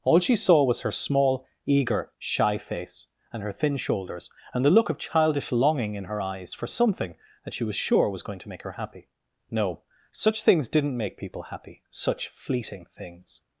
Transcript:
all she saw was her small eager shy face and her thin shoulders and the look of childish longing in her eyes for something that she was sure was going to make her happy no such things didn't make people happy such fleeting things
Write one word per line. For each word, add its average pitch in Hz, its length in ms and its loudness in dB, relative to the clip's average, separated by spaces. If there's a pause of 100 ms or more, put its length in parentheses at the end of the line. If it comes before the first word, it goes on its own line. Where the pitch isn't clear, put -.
all 139 160 6
she 240 160 4
saw 156 280 6
was 127 180 2
her 110 100 -2
small 139 540 0 (200)
eager 120 520 2
shy 107 400 0
face - 500 -8 (240)
and 110 120 -6
her 104 100 -4
thin 143 240 0
shoulders 92 520 -4 (240)
and 127 120 0
the 147 60 6
look - 180 6
of 147 80 -2
childish 156 540 0
longing 123 440 2
in 101 100 -6
her 104 140 -4
eyes 95 340 -6
for - 140 -6
something 180 480 0 (300)
that - 80 -8
she - 100 -4
was 107 120 -2
sure 165 340 2
was 95 140 -4
going 98 160 -8
to - 100 -14
make 92 140 -10
her 95 100 -8
happy 104 360 -10 (420)
no 104 320 -2 (280)
such - 300 0
things 165 260 4
didn't 143 300 0
make 107 220 -4
people 92 340 -10
happy - 380 -14
such - 380 -2
fleeting 113 580 -6 (100)
things 90 440 -14 (180)